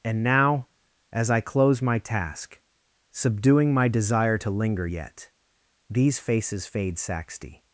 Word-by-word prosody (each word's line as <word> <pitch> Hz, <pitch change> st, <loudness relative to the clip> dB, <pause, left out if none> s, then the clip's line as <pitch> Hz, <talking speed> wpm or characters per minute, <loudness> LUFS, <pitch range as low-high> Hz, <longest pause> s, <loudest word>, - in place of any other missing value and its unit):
And 110 Hz, -1 st, -3 dB
now, 135 Hz, +1 st, +3 dB, 0.4 s
as 115 Hz, +1 st, -1 dB
I 115 Hz, -1 st, +3 dB
close 135 Hz, +1 st, +2 dB
my 120 Hz, -3 st, +1 dB
task, 100 Hz, -9 st, -7 dB, 0.5 s
subduing 135 Hz, +6 st, +3 dB
my 130 Hz, -2 st, +4 dB
desire 115 Hz, -1 st, +1 dB
to 110 Hz, -2 st, -5 dB
linger 105 Hz, -3 st, -2 dB
yet, 85 Hz, -3 st, -10 dB, 0.6 s
these 130 Hz, +1 st, +2 dB
faces 105 Hz, -5 st, -3 dB
fade 95 Hz, -6 st, -5 dB
saxty. 85 Hz, -2 st, -8 dB
115 Hz, 130 wpm, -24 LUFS, 105-130 Hz, 0.6 s, my